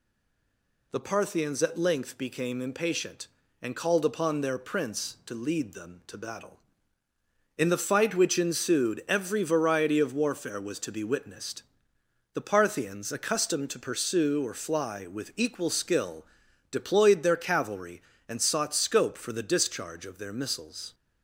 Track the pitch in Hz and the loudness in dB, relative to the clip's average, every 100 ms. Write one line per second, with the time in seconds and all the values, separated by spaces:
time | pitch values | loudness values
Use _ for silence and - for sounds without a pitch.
0 | _ _ _ _ _ _ _ _ _ 139 | _ _ _ _ _ _ _ _ _ -8
1 | - 202 196 170 151 131 165 170 180 151 | 0 0 0 -2 -2 0 -2 0 0 0
2 | 117 - 127 - 123 123 131 135 170 - | -4 -8 -8 -4 -4 -4 -6 -4 -2 -2
3 | 98 82 - _ _ _ 123 123 165 170 | -6 -12 -18 _ _ _ -10 -4 2 4
4 | 151 151 160 151 135 131 - 202 131 104 | 4 2 0 0 0 -4 -2 -2 -2 -4
5 | - - - 117 127 165 110 90 85 90 | -8 -10 -10 -6 -2 -2 -4 -8 -16 -18
6 | - 104 113 110 - - _ _ _ _ | -16 -12 -10 -10 -14 -20 _ _ _ _
7 | _ _ _ _ _ - 165 170 - 202 | _ _ _ _ _ 0 2 4 4 4
8 | 220 180 180 - 170 156 - 160 117 104 | 4 6 4 6 2 0 4 4 4 0
9 | - 202 185 214 160 165 160 160 156 151 | 0 0 0 -2 4 4 4 4 4 4
10 | 139 135 151 135 143 104 101 98 - 107 | 2 2 0 0 -6 -6 -6 -8 -6 -6
11 | 107 135 - 92 - - _ _ _ _ | -2 -2 -4 -12 -12 -12 _ _ _ _
12 | _ _ _ 156 - 208 208 156 104 101 | _ _ _ -10 2 4 4 0 -6 -8
13 | 101 - - 220 - 160 139 127 127 123 | -8 -8 -4 -2 0 -2 -4 -8 -6 -4
14 | - 185 147 147 123 101 - 156 131 101 | 0 2 2 0 -2 -6 -4 -4 -2 -8
15 | 90 104 98 - 240 - 165 - - 165 | -8 -10 -8 -4 -4 0 -2 0 0 0
16 | 95 80 - _ _ _ _ 127 - 196 | 0 -10 -18 _ _ _ _ -6 2 6
17 | 214 190 170 165 180 175 113 98 87 87 | 8 6 4 2 2 0 0 -6 -10 -14
18 | _ _ - 117 - 156 147 - - 220 | _ _ -10 -2 0 0 0 0 4 4
19 | 143 - - 113 110 170 - - 90 82 | 4 -2 -6 -6 0 2 2 -2 -10 -12
20 | 95 95 101 110 135 - 78 - - _ | -14 -12 -10 -6 -4 -4 -6 -14 -14 _
21 | _ _ | _ _